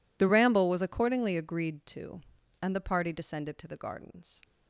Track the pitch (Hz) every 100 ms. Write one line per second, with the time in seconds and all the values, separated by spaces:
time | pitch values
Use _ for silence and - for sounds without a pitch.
0 | _ _ 190 214 247 214 180 180 185 -
1 | 233 254 220 170 160 170 165 147 - -
2 | - 180 - _ _ _ 185 190 - 180
3 | 170 160 160 156 151 147 165 151 - -
4 | - - - - - _